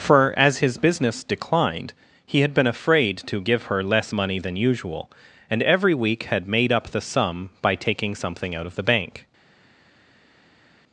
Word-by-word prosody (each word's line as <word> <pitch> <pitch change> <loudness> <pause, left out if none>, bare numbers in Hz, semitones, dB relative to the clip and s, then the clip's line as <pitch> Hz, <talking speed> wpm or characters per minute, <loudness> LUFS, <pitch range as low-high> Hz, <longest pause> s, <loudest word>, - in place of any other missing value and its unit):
For, 135 -3 +5
as 135 0 +5
his 130 -4 0
business 155 -8 +1
declined, - - -2 0.3
he 145 - +1
had 145 0 +1
been 140 - +4
afraid 120 - +2
to 105 - -4
give 120 +4 0
her 95 -1 -2
less 110 +2 0
money 95 -2 -2
than 90 0 -7
usual, 120 +5 -2 0.4
and 110 +2 0
every 185 +5 +4
week 115 -5 -1
had 95 -2 -1
made 115 +4 +2
up 115 -2 0
the - - -3
sum 90 +2 -3
by - - +2
taking 105 -1 -3
something 90 -2 -7
out 85 0 -7
of 90 +1 -13
the 105 - -4
bank. 110 -6 0
110 Hz, 170 wpm, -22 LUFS, 95-135 Hz, 0.4 s, For